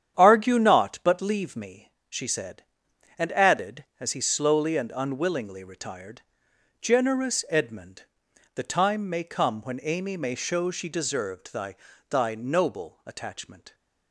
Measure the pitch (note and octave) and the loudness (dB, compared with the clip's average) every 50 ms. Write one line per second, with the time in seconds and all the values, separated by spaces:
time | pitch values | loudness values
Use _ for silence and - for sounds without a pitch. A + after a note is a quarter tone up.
0 | _ _ _ - F3+ G3+ A3+ A3 G#3+ B3+ B3 A#3+ A3 G#3+ F3 A#2+ G2+ G2 - - | _ _ _ 8 10 10 10 8 4 2 2 4 6 6 6 6 6 2 -6 0
1 | _ F3 F3+ F3 F#3+ G3+ G#3+ G3+ F#3 C3+ - A#2+ G#2 G2 F#2 G2+ - _ _ _ | _ 2 2 2 0 -2 -2 -2 -4 -8 -8 -12 -12 -12 -14 -20 -20 _ _ _
2 | _ _ - - C3+ A#2 - A2+ F#2+ F2+ F2+ - _ _ _ _ _ _ _ _ | _ _ -10 -8 -6 -6 -6 -6 -6 -10 -14 -16 _ _ _ _ _ _ _ _
3 | _ _ _ - E3+ E3 - G3 G3 F#3+ D#3 - F#2 G2 A#2 - - _ _ _ | _ _ _ -6 -6 -2 2 4 6 6 6 4 0 -10 -12 -16 -20 _ _ _
4 | B2+ - - C#3 - - - - D3 D3 D3+ D3+ D3+ D#3+ D#3+ D3 A#2+ A2+ - B2+ | -8 -6 -6 -4 -2 -2 -2 2 4 4 4 4 2 0 0 -2 -2 -2 -4 -4
5 | C3+ C#3 C3+ C3 E3 F#3 F3 C3+ A2 G2+ F#2+ F#2+ F#2+ F#2 F#2+ _ - A2+ F#2+ F2+ | -4 -4 -2 -2 -2 -2 -2 -2 -6 -8 -12 -14 -14 -16 -16 _ -12 -12 -12 -12
6 | F#2 G2+ B2 - _ _ _ _ _ _ _ _ _ _ _ _ - - A#3 B3+ | -14 -16 -18 -20 _ _ _ _ _ _ _ _ _ _ _ _ 0 2 2 4
7 | B3+ C4 C4+ C4 C4 B3+ - - - - E3+ D#3 C3 A#2 A2 G2 F2 F2+ F#2+ - | 4 0 0 -2 -2 -2 -4 -6 -4 0 0 0 0 0 -10 -14 -14 -18 -20 -20
8 | - _ _ _ _ _ _ _ _ _ _ - B2 - - E3+ F#3 G3+ G#3+ G#3+ | -20 _ _ _ _ _ _ _ _ _ _ -10 -8 -2 0 2 2 2 2 -2
9 | G#3 F#3+ E3+ E3+ E3+ _ - - D#3+ C3 A2 A2 G2+ B2+ B2+ B2+ - D#3 D#3+ F3+ | -4 -4 -4 -6 -6 _ 0 0 0 0 0 -4 -8 -8 -10 -6 -4 -4 -4 -4
10 | F#3 G3 G3 F3 C#3+ B2 B2+ - - - F3 F3 F3 F3+ F3 - - E3+ C#3 E3+ | -4 -6 -6 -4 -4 -4 -4 -4 -4 -4 -2 -2 -2 -2 -4 -6 -10 -6 -6 -4
11 | D3+ A#2+ C#3+ B2+ G#2+ F#2+ F#2 - _ - - A#2 G2 G2 F#2+ _ - - - _ | -4 -2 -2 -2 -4 -4 -8 -10 _ -10 -8 -8 -8 -8 -10 _ -20 -20 -20 _
12 | _ _ - C3+ A#2+ A2+ A2 A2 A#2+ B2+ D3+ F3+ F3+ C#3 G#2+ G2+ E2+ D#2 _ _ | _ _ 0 0 0 0 -2 -6 -4 0 2 2 2 2 -2 -6 -12 -12 _ _
13 | _ - - - - G#2 F#2 - - - F#2+ F#2 _ - _ _ _ _ _ _ | _ -16 -12 -10 -10 -10 -10 -12 -16 -16 -18 -20 _ -20 _ _ _ _ _ _
14 | _ _ | _ _